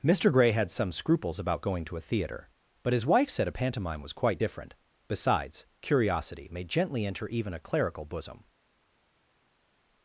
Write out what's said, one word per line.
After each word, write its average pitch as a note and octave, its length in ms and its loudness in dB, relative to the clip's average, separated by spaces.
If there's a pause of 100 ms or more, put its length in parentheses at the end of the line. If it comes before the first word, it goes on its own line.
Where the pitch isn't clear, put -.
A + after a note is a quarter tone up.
Mister E3 280 4
Gray B2 200 6
had G#2 200 0
some G2 200 0
scruples F2+ 460 0
about F2 240 -2
going F2+ 240 -2
to E2+ 120 -8
a D#2+ 40 -6
theatre, E2 480 -4 (320)
but B2 120 0
his A#2 120 0
wife A3+ 240 4
said - 180 0
a F2 40 -2
pantomime F#2+ 500 -4
was D2 140 -12
quite G#2 260 0
different; - 380 -4 (320)
besides, G2 580 0 (160)
curiosity F2+ 720 0
may F2 120 -8
gently C#3 440 -2
enter G2 220 -6
even A2 220 -2
a E2 80 -6
clerical F#2 460 -2
bosom. - 380 -10 (1600)